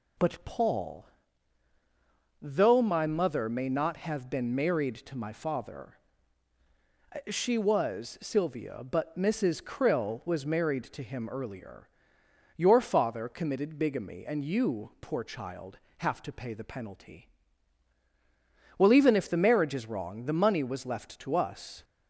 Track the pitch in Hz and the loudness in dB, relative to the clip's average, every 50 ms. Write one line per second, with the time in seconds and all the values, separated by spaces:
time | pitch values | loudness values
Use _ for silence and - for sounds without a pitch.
0 | _ _ _ _ 180 175 - - - - - - 233 220 139 104 87 78 73 87 | _ _ _ _ 0 0 0 -4 -16 -12 -2 0 0 2 2 -2 -4 -6 -10 -14
1 | - - _ _ _ _ _ _ _ _ _ _ _ _ _ _ _ _ _ _ | -18 -20 _ _ _ _ _ _ _ _ _ _ _ _ _ _ _ _ _ _
2 | _ _ _ _ _ _ _ _ - 147 135 151 196 233 240 254 240 214 175 165 | _ _ _ _ _ _ _ _ -12 -6 2 6 6 8 8 6 4 2 2 2
3 | 160 156 156 160 180 185 147 143 110 113 117 127 131 135 131 139 147 170 160 - | 0 0 0 0 0 0 0 0 -2 0 -2 -2 -2 -2 0 0 0 -2 -2 -4
4 | - 165 151 143 127 131 147 135 123 120 123 135 147 175 180 160 147 131 113 - | -6 -6 -6 -6 -4 -4 -4 -2 -2 -2 0 0 0 0 0 0 0 -2 -4 -6
5 | - - 135 127 110 107 107 - - 160 151 131 110 - - 69 - - - _ | -14 -10 -8 -8 -8 -8 -10 -8 -6 -4 -4 -4 -6 -8 -14 -14 -16 -16 -20 _
6 | _ _ _ _ _ _ _ _ _ _ _ _ _ _ _ _ _ _ _ _ | _ _ _ _ _ _ _ _ _ _ _ _ _ _ _ _ _ _ _ _
7 | _ _ - - - - 202 - - 247 240 226 202 202 214 196 151 120 95 98 | _ _ -14 -12 -10 -8 -6 -4 -2 0 0 2 2 2 2 2 2 0 -2 -6
8 | 117 - - - - - - 214 180 151 127 120 104 95 92 - 127 131 - 165 | -8 -10 -14 -14 -14 0 2 2 2 2 -4 -8 -10 -10 -10 -12 -8 0 0 0
9 | - - - 175 185 208 220 - 208 180 160 - - - - - 269 233 160 131 | 0 0 -4 0 0 0 0 2 0 0 0 -2 -8 -14 -4 2 2 4 4 2
10 | 107 101 113 120 - 170 170 151 131 151 160 165 170 156 139 131 117 - - - | 0 -2 -4 -6 -2 -2 -2 -2 0 -2 0 0 0 0 -2 -4 -6 -10 -12 -12
11 | 127 101 135 127 113 110 110 135 131 107 98 92 85 62 62 53 - _ _ _ | -10 -8 -6 -6 -6 -6 -6 -6 -6 -8 -8 -12 -14 -16 -18 -18 -20 _ _ _
12 | _ _ _ _ _ _ _ _ _ _ _ - 165 185 220 254 240 - - 160 | _ _ _ _ _ _ _ _ _ _ _ 4 8 8 8 8 6 4 4 4
13 | 123 117 113 117 113 123 _ - 175 151 135 123 147 156 156 143 156 151 135 127 | 4 2 -2 -6 -8 -8 _ -4 -2 -2 -2 -2 -4 -6 -2 -2 -2 -2 -2 -4
14 | 104 87 85 90 - - 151 151 139 147 180 233 262 185 123 104 104 - _ _ | -8 -8 -12 -12 -8 -6 -6 -4 -4 -2 0 0 2 0 0 -2 -8 -12 _ _
15 | - - 156 151 151 - - 123 104 90 90 90 90 95 95 - _ _ _ _ | -8 -6 -4 -4 -4 -6 -10 -10 -10 -10 -10 -10 -12 -14 -16 -18 _ _ _ _
16 | 170 165 127 - - 151 - - 113 123 110 101 110 - - 131 117 101 95 - | -2 -2 -2 -2 -10 -14 -12 -10 -8 -8 -8 -8 -10 -12 -10 -10 -10 -10 -12 -16
17 | - - 147 175 - _ _ _ _ _ _ _ _ _ _ _ _ _ _ _ | -18 -20 -20 -20 -20 _ _ _ _ _ _ _ _ _ _ _ _ _ _ _
18 | _ _ _ _ _ _ _ _ _ _ _ _ _ - - - 190 202 240 285 | _ _ _ _ _ _ _ _ _ _ _ _ _ -20 2 6 8 8 8 8
19 | 269 269 220 196 - - 175 170 180 214 240 208 165 143 139 131 110 110 113 98 | 8 8 6 4 2 0 0 4 6 6 6 4 4 0 -2 -6 -6 -6 -6 -6
20 | 87 87 101 110 120 131 151 165 190 220 202 160 135 120 131 131 - 123 120 104 | -6 -6 -8 -8 -6 -4 0 2 2 4 4 2 -2 -2 -4 -6 -4 -6 -6 -6
21 | - - - _ - 135 143 175 147 92 95 - - - - - - _ _ _ | -8 -14 -20 _ -6 -2 -2 -2 -2 -2 -6 -14 -16 -18 -18 -20 -20 _ _ _
22 | _ | _